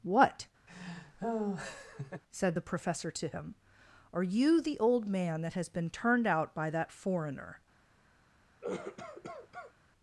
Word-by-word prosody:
"What!" 240 +10 +5 1.9
said 180 -2 0
the 175 - -2
Professor 175 -1 -3
to - - -4
him, - - -10 0.6
"are 175 - -1
you 260 - +5
the 300 0 -3
old 230 0 +4
man 180 -5 -1
that 165 0 -4
has 175 -2 -4
been 170 -1 -4
turned 235 +5 +3
out 160 -5 +2
by 155 -1 -2
that 165 0 -2
foreigner?" 170 -8 -5
180 Hz, 115 wpm, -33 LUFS, 165-225 Hz, 1.9 s, What